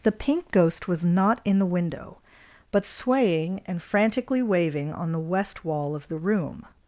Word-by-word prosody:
The 220 - +5
Pink 290 - -2
Ghost 170 -5 +3
was 175 -2 -1
not 190 +6 +3
in 195 -1 +4
the 195 - +3
window, 175 -2 -3 0.5
but 200 -1 +2
swaying 195 -8 +1
and 175 -2 -5
frantically 245 +5 +1
waving 160 -8 0
on 170 -1 -5
the 165 - -2
west 190 +4 -3
wall 150 -2 -3
of 140 - -11
the 160 - -6
room. 190 -2 -2
185 Hz, 175 wpm, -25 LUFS, 165-210 Hz, 0.5 s, The